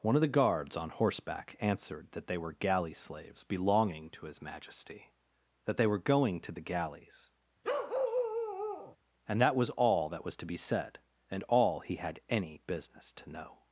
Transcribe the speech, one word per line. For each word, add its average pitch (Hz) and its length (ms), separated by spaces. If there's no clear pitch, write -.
One 110 140
of 151 80
the 156 80
guards 104 480
on 82 140
horseback - 680
answered 101 540
that 80 160
they 92 80
were 82 160
galley 92 400
slaves 78 500
belonging 92 680
to - 160
his 76 140
majesty, - 720
that - 120
they 113 100
were 104 120
going 123 400
to 82 140
the 82 80
galleys, - 720
and 110 140
that 135 160
was 120 140
all 95 400
that 82 140
was 87 120
to - 80
be 85 120
said - 440
and 95 160
all 107 360
he - 160
had 82 320
any 85 380
business - 480
to - 160
know. 80 280